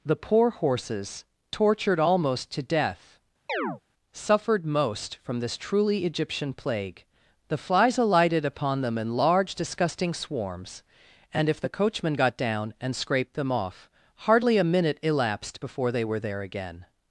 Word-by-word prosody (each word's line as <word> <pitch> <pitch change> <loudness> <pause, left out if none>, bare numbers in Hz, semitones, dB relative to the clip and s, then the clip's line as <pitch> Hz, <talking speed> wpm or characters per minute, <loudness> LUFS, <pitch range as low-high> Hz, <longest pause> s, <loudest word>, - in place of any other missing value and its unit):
The 155 +1 +1
poor 225 +9 +4
horses, 120 - -3 0.3
tortured 210 -4 +2
almost 155 -6 +2
to 150 - -4
death, 155 +3 -2 0.9
suffered 210 -3 +1
most 145 -8 -1
from 120 -2 -4
this 120 -1 -3
truly 205 -1 +1
Egyptian 155 -4 -3
plague; 105 -6 -6 0.4
the 155 - -1
flies 225 - +3
alighted 170 -8 +4
upon 135 -1 -2
them 115 -2 -2
in 115 +2 -3
large 185 +8 +3
disgusting 175 0 -2
swarms; 95 - -7 0.5
and 155 0 +1
if 155 - 0
the - - -2
coachman 195 -7 0
got 130 -4 +2
down 110 -4 -3
and 130 0 -4
scraped 130 +1 -1
them 140 -4 -2
off, 95 -7 -4 0.4
hardly 230 0 +6
a 190 - +4
minute 165 -3 +2
elapsed 125 -10 -1
before 130 -3 -3
they 120 -3 0
were 110 0 -3
there 100 -3 -5
again. 90 -2 -9
145 Hz, 145 wpm, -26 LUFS, 115-180 Hz, 0.9 s, hardly